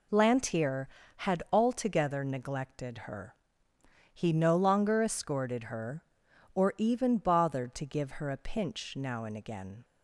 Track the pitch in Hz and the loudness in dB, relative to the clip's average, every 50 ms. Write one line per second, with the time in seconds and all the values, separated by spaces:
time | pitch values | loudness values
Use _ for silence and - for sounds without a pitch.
0 | _ _ 208 208 214 220 247 262 - - - 165 156 135 131 135 135 - - - | _ _ 4 4 6 6 6 4 2 0 0 0 2 2 0 -4 -6 -8 -14 -20
1 | - - _ - - 202 180 170 - - - 208 233 247 240 - - 214 - 170 | -20 -20 _ -6 -2 -2 -2 -2 0 2 4 4 4 4 0 -2 -6 0 2 2
2 | 147 143 139 139 139 139 135 131 127 139 139 131 131 _ _ - 131 123 117 113 | 0 2 -2 -4 -4 -4 -4 -6 -6 -4 -4 -4 -6 _ _ -12 -12 -10 -10 -12
3 | - - - 101 90 - _ _ _ _ _ _ _ _ _ _ _ _ _ _ | -12 -10 -10 -10 -12 -14 _ _ _ _ _ _ _ _ _ _ _ _ _ _
4 | _ _ _ - - 170 160 160 165 165 165 175 190 190 196 202 208 202 220 220 | _ _ _ 0 0 2 4 4 4 4 4 4 4 4 4 4 2 2 2 2
5 | 226 220 - - - - 147 135 131 123 123 120 113 107 113 113 110 117 139 170 | 0 0 -2 -6 -4 -4 -4 -2 -2 -4 -4 -6 -6 -8 -8 -6 -6 -6 -8 -10
6 | _ _ _ _ _ _ _ - - _ - 190 190 196 - - 214 226 247 226 | _ _ _ _ _ _ _ -20 -20 _ 0 2 2 2 2 2 0 0 2 2
7 | 262 247 247 202 - 185 175 170 170 160 143 131 123 120 _ - 147 139 - 147 | 2 2 2 2 2 4 4 4 4 2 0 -2 -6 -6 _ -8 -10 -4 -4 -4
8 | 143 139 - - 156 143 135 - _ - - 226 196 139 110 - - - - 135 | -4 -4 -6 -6 -6 -6 -6 -6 _ -4 -2 -2 -2 -4 -6 -8 -12 -10 -8 -6
9 | 135 131 120 117 113 110 107 110 101 - 110 98 95 95 98 113 120 _ _ _ | -6 -6 -6 -6 -6 -8 -8 -10 -10 -10 -10 -10 -10 -12 -14 -16 -18 _ _ _